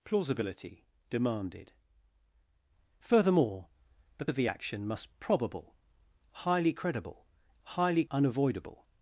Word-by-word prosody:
PLAUSIBILITY 135 Hz, -, -3 dB, 0.3 s
DEMANDED. 115 Hz, -6 st, -2 dB, 1.3 s
Furthermore, 160 Hz, -, +4 dB, 0.5 s
the -, -, -6 dB
of -, -, +1 dB
the 130 Hz, -3 st, +2 dB
action 110 Hz, -2 st, -3 dB
must 110 Hz, 0 st, -6 dB
probable, -, -, -1 dB, 0.5 s
highly 180 Hz, -2 st, +2 dB
credible, 175 Hz, -2 st, -5 dB, 0.4 s
highly 180 Hz, -2 st, +2 dB
unavoidable. 140 Hz, -2 st, 0 dB
135 Hz, 85 wpm, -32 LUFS, 110-180 Hz, 1.3 s, Furthermore